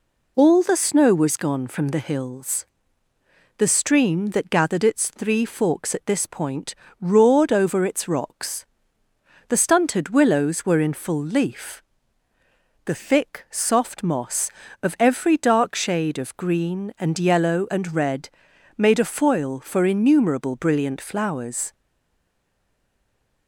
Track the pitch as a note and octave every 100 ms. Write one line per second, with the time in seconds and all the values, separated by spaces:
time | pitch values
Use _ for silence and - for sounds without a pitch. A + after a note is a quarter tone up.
0 | _ _ _ - D4+ F4 F4+ F4 - D4
1 | C4+ F3 D#3 - D3+ C#3 B2+ - C#3+ D#3
2 | - C#3+ B2+ B2+ C3+ - - _ _ _
3 | _ _ _ _ _ - G#3 - - C#4+
4 | A#3 E3 G#3 G3 - F3+ D#3+ F#3 A3 -
5 | - - G3+ A3 A3+ - G3 C#3+ - -
6 | - G3+ - - D3 C3+ - - - _
7 | F3+ G#3 A#3 C#4 D4+ G#3 F#3+ F#3+ F#3 -
8 | - D3 B2+ _ - - - _ _ _
9 | _ _ _ _ _ A#3 - E4+ E4+ G3+
10 | D#3+ B3+ C#4+ D3 C#3+ E3 - E3 D#3 D3
11 | - D#3 D3 B3 F3+ - - - _ _
12 | _ _ _ _ _ _ _ _ - E3+
13 | - C#4 - - _ - - A#3 B3 -
14 | F3+ C#3 A#2+ - - - - - F#3 -
15 | A#3+ B3 E4+ D#4 B3 A3+ B3+ - - E3+
16 | D#3+ D3 C3 - F3+ E3+ E3+ F#3 G3 -
17 | E3+ D#3+ F3 F3 E3+ E3+ G3 G3 F3+ D#3+
18 | C#3+ C3+ - _ _ _ _ - G#3 A3
19 | A3+ - D4 G#3+ C#3 C3+ - F#3+ F#3 G3
20 | A#3+ D4+ G3+ C3+ C3+ B2+ E3 D3 C#3 C3+
21 | - G#3 G#3 C#3 A#2+ B2 - _ _ _
22 | _ _ _ _ _ _ _ _ _ _
23 | _ _ _ _